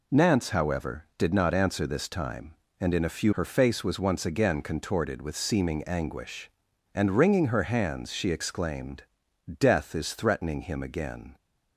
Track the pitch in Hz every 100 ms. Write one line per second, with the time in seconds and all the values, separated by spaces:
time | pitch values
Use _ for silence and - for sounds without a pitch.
0 | _ 131 175 135 - 90 76 67 67 71
1 | - - 92 98 85 90 95 - 73 69
2 | - 95 67 57 78 - _ _ 92 85
3 | 82 - 107 101 85 - 127 110 95 -
4 | 95 87 92 80 107 76 - 80 - 92
5 | 71 62 71 - - 107 85 78 73 87
6 | 78 65 60 - - _ _ _ _ -
7 | 101 98 180 196 143 113 90 117 90 67
8 | 62 - 92 78 - - 82 69 65 67
9 | - _ _ _ - 80 131 85 - 82
10 | 76 - 110 101 85 71 69 73 67 85
11 | 71 60 57 69 _ _ _